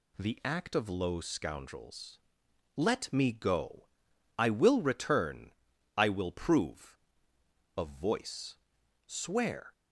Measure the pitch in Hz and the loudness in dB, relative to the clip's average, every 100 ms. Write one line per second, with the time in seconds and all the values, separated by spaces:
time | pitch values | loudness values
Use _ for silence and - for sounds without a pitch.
0 | _ - 101 - 131 170 - 156 110 90 | _ -6 -4 -4 -4 -4 -2 -4 -2 -2
1 | 90 87 - - 80 73 67 62 57 - | 0 -2 -6 -6 -4 -6 -8 -12 -14 -16
2 | - - _ _ _ _ _ - 180 247 | -16 -20 _ _ _ _ _ -2 0 0
3 | - 131 131 113 104 85 65 - _ _ | 0 2 2 2 0 0 0 -12 _ _
4 | _ _ _ - 117 107 196 277 143 - | _ _ _ 0 0 6 6 6 2 -2
5 | - 143 80 62 - _ _ _ _ - | 2 2 0 -6 -16 _ _ _ _ 2
6 | 107 98 90 - - 156 78 55 - - | 2 2 -4 -4 4 4 4 -6 -20 -20
7 | _ _ _ _ _ _ _ - 78 69 | _ _ _ _ _ _ _ -6 -6 -4
8 | 92 107 - - - - _ _ _ _ | -2 -2 -4 -12 -14 -16 _ _ _ _
9 | _ - - 214 226 73 - _ _ | _ -10 -2 -2 -2 -4 -12 _ _